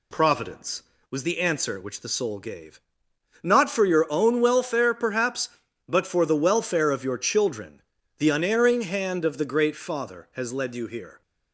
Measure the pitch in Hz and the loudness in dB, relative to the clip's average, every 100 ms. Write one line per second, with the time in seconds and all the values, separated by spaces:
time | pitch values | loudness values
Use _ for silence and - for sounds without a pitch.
0 | _ - 160 139 104 87 - - _ _ | _ 2 2 2 -4 -10 -10 -12 _ _
1 | _ 135 127 - 180 151 - 98 98 - | _ -6 -4 -2 -2 -2 -4 -6 -10 -12
2 | 117 - 120 101 110 90 78 - _ _ | -8 -6 -4 -6 -10 -12 -16 -20 _ _
3 | _ _ _ _ 170 220 285 - 196 156 | _ _ _ _ 4 4 4 2 4 4
4 | 160 151 226 240 240 254 247 233 240 233 | 2 2 2 4 4 2 0 0 0 0
5 | 233 214 247 247 - _ _ _ - 170 | -2 0 -2 -2 -8 _ _ _ 0 0
6 | 175 175 156 151 165 220 - 170 151 135 | 2 0 2 4 4 2 0 0 2 0
7 | 131 123 - 208 202 113 82 71 _ _ | -4 -4 0 2 0 -2 -14 -18 _ _
8 | _ _ 151 147 180 226 240 240 190 196 | _ _ 2 2 0 2 4 2 -2 -4
9 | 190 185 160 139 143 143 151 151 - 151 | -2 -2 -2 -2 -2 2 0 -2 -8 -6
10 | 123 92 - - 120 131 131 120 110 117 | -6 -12 -14 -8 -6 -4 -6 -6 -8 -8
11 | 85 - _ _ _ | -12 -20 _ _ _